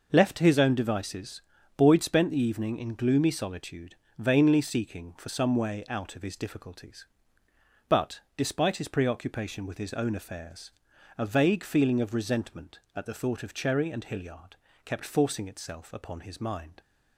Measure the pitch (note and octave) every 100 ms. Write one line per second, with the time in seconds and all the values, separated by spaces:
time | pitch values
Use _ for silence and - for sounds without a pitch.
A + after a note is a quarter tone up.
0 | _ D3 G3 - E3 C#3+ C3+ B2 A2+ G#2
1 | - F#2+ G2+ - _ _ _ - C#3+ D#3+
2 | - D#3+ F3+ D3+ A#2 G#2+ A2 A#2 A#2+ G#2+
3 | A#2+ C#3 D#3+ D3+ G2 F2+ - F2 E2+ _
4 | _ - A2+ C3+ D3+ D3+ C#3 B2 G#2 F2
5 | E2+ E2+ - - B2+ B2 A2 G#2 - G#2+
6 | F#2 F#2 F#2+ - G#2+ - F#2+ F2 - -
7 | - _ _ _ _ _ _ _ _ C3+
8 | D#2+ - _ - C3+ - E3 - D3+ C#3+
9 | B2+ A#2 - - G#2+ - G2 G2 G2+ A2
10 | A#2 G2+ - F2 E2 F2 - _ _ _
11 | - - A2 C#3 D#3 G3 - D#3 C3+ B2
12 | A2 A#2 G#2+ A#2+ A2 F2 F2 - _ -
13 | G#2+ A2 B2+ A#2 G#2 - C3+ C3+ D#3+ A#2+
14 | - G#2 F2 D#2 - - _ _ - A#2
15 | - - C#3+ - F#2+ - - E2+ - -
16 | - E2+ - F2 A2 F#2+ D#2+ - _ _
17 | _